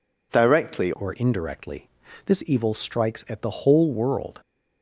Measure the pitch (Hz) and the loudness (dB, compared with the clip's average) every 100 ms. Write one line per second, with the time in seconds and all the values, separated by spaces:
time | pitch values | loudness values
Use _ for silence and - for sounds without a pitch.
0 | _ _ _ 117 120 156 127 - 90 - | _ _ _ 2 4 4 0 -4 -4 -2
1 | 98 - 123 104 80 71 - 73 _ _ | -8 -2 -2 -2 -6 -8 -12 -14 _ _
2 | - - - 196 - 127 113 107 - 120 | -20 -14 0 0 2 0 0 -2 -4 -2
3 | 113 113 - 110 113 - 139 151 165 107 | -2 -4 -12 -8 -8 0 4 4 4 0
4 | 123 127 - - _ _ _ _ | -2 -2 -6 -14 _ _ _ _